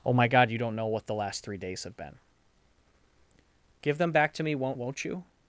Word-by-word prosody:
Oh, -, -, +3 dB
my 120 Hz, -1 st, +6 dB
God, 125 Hz, -1 st, +7 dB
you 115 Hz, -, -2 dB
don't 115 Hz, -2 st, -3 dB
know 110 Hz, 0 st, -3 dB
what 110 Hz, -1 st, -3 dB
the -, -, -3 dB
last 100 Hz, -2 st, -4 dB
three 100 Hz, -2 st, -9 dB
days 90 Hz, 0 st, -7 dB
have -, -, -14 dB
been! -, -, -14 dB, 1.7 s
Give 145 Hz, 0 st, 0 dB
them 170 Hz, 0 st, +2 dB
back 155 Hz, -1 st, +5 dB
to 160 Hz, -, -3 dB
me, 155 Hz, -1 st, 0 dB
won't 130 Hz, -1 st, -3 dB
won't 130 Hz, +1 st, -6 dB
you? 180 Hz, -, -6 dB
125 Hz, 230 wpm, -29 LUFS, 110-145 Hz, 1.7 s, God